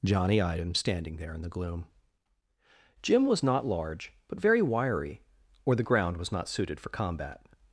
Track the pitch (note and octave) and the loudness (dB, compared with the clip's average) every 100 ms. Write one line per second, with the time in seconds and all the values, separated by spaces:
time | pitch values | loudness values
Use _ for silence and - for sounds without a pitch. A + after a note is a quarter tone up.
0 | F#2+ G2 F#2 G#2+ F2+ E2+ E2+ F2 - F2+ | 4 4 4 4 2 -2 -4 -2 -2 -2
1 | D#2+ D#2 D#2+ D#2+ E2+ F#2 F2 E2+ F2 _ | -4 -8 -10 -8 -8 -6 -6 -6 -10 _
2 | _ _ _ _ _ _ _ _ _ _ | _ _ _ _ _ _ _ _ _ _
3 | - A#3 C4+ G#3+ C3+ C3 B2 F2 D#2 F2+ | 4 4 6 2 2 2 0 -2 -4 -8
4 | - _ _ - G#3 A#3 D#3+ A2+ C3 F2+ | -12 _ _ -2 2 4 4 2 0 -2
5 | D2 - _ _ _ _ - A#2+ A2+ A#2 | -4 -10 _ _ _ _ 0 0 4 2
6 | F2 E2+ F2 F#2+ E2+ - F#2 - - - | 2 -2 -4 -4 -4 -4 -4 -4 -8 -4
7 | G2 D#2 D2 - _ _ _ | -4 -4 -8 -12 _ _ _